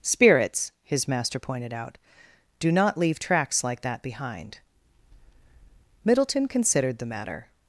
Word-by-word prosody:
"Spirits," - - +5
his 140 -3 -2
master 130 -1 -2
pointed 120 -3 -8
out, 115 0 -10 0.6
"do 165 - +1
not 190 0 +3
leave 165 -2 0
tracks 165 -6 +1
like 120 -1 -6
that 125 -2 -6
behind." 130 -4 -11 1.4
Middleton 275 +4 +2
considered 145 - +1
the 120 - -9
matter. 110 -2 -10
135 Hz, 125 wpm, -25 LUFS, 120-180 Hz, 1.4 s, Spirits